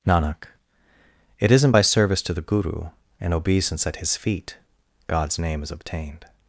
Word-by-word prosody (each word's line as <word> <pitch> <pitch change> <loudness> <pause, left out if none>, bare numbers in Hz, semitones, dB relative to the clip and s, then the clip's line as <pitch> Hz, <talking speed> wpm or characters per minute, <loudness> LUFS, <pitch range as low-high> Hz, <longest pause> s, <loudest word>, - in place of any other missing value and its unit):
Nanak, 80 -3 +1 0.9
it 105 - +3
isn't 135 0 +7
by 110 -3 +7
service 100 -2 +4
to 90 - -4
the 90 +1 -4
Guru 100 -5 -3 0.3
and 85 - -3
obeisance 85 -1 0
at - - -5
his - - 0
feet - - -4 0.5
God's 80 -1 -2
name 80 -3 -4
is 75 - -9
obtained. 80 -2 -11
85 Hz, 155 wpm, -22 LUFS, 80-100 Hz, 0.9 s, isn't